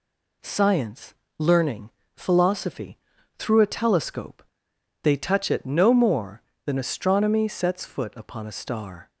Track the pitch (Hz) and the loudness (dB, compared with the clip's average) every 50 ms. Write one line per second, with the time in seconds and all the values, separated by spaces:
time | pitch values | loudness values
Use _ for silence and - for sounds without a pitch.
0 | _ _ _ _ _ _ _ _ - - - - 202 202 202 160 120 107 110 - | _ _ _ _ _ _ _ _ -14 -10 -2 0 2 2 2 2 -2 -4 -8 -14
1 | - - _ _ _ _ _ - 156 156 175 170 165 147 117 104 104 110 _ _ | -20 -20 _ _ _ _ _ -2 2 4 4 4 2 0 -4 -6 -12 -18 _ _
2 | _ _ _ - - - 180 175 175 185 208 - - - - - 104 85 104 _ | _ _ _ -8 -2 2 4 4 4 4 0 -2 -6 -8 -8 -8 -12 -12 -12 _
3 | _ _ _ _ _ _ _ - - - 220 220 214 208 - - 226 233 208 160 | _ _ _ _ _ _ _ -10 -2 2 4 4 4 4 0 -2 0 2 2 2
4 | - - - - - - - - _ _ _ _ _ _ _ _ _ _ _ _ | 0 -2 -8 -10 -10 -10 -16 -20 _ _ _ _ _ _ _ _ _ _ _ _
5 | - 151 147 139 - - 190 196 - - 143 - - 131 139 160 185 226 254 247 | 0 0 0 2 0 -2 -2 -2 0 -2 -2 -2 -2 -2 0 2 4 4 6 4
6 | 240 220 160 120 101 95 98 - _ _ _ _ _ - 131 135 127 - - - | 4 4 2 0 -2 -6 -12 -18 _ _ _ _ _ -4 -4 -2 -4 -6 -10 -4
7 | - 190 190 202 208 214 214 220 214 208 - - - 180 180 - - - - - | 0 0 2 2 2 2 2 0 0 -2 -4 -2 -2 -2 -2 -4 -12 -10 -8 -8
8 | 123 107 _ 120 107 - - 113 107 110 - - - - 123 110 104 98 90 85 | -8 -6 _ -14 -16 -12 -10 -10 -10 -8 -10 -12 -8 -8 -8 -6 -8 -10 -12 -14
9 | - _ _ _ | -18 _ _ _